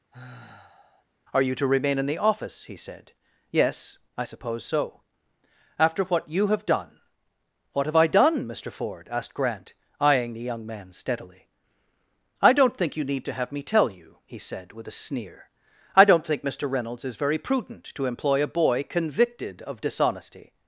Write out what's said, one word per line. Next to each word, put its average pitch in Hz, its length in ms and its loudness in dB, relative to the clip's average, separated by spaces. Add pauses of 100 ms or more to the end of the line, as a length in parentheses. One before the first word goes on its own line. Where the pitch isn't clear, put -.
(1300)
"Are 135 80 4
you 127 140 0
to 139 120 0
remain 135 300 2
in 135 80 -2
the 147 120 -4
office?" 196 460 -2
he 95 140 -12
said. - 340 -14 (380)
"Yes, - 480 0 (180)
I 123 80 -6
suppose 117 420 -6
so." 147 380 -2 (800)
"After 160 240 2
what 175 260 0
you 185 180 2
have 202 180 0
done?" 117 360 -2 (720)
"What 139 140 0
have 151 80 -4
I 160 120 6
done, 220 400 4
Mister 113 240 -8
Ford?" 95 400 -8
asked 120 220 -4
Grant, 120 400 -4 (260)
eyeing 131 340 2
the 117 80 -8
young 117 240 -6
man, 101 280 -10
steadily. - 560 -6 (920)
"I 226 120 8
don't 254 240 2
think 170 180 -2
you 151 100 -4
need 135 200 -4
to 127 80 -4
have 123 180 -4
me 143 120 -6
tell 190 260 2
you," 90 360 -16
he 120 140 -12
said, 95 340 -6
with 110 140 -12
a 107 100 -4
sneer. - 520 -6 (460)
"I 196 100 10
don't 170 220 6
think 147 180 -2
Mister 139 240 -2
Reynolds 123 360 -4
is 127 120 -6
very 151 220 -2
prudent 170 480 -4 (100)
to 135 100 -2
employ 139 380 2
a 139 140 -4
boy 139 260 2
convicted 151 800 -2
of 127 180 -10
dishonesty." 120 760 -2 (140)